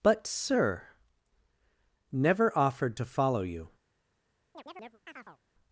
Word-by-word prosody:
"But, 215 +1 +4
sir, 245 - 0 1.3
never 185 +12 +2
offered 135 -4 +1
to 120 - -4
follow 130 -2 0
you." 85 -3 -9
135 Hz, 75 wpm, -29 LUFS, -, 1.3 s, But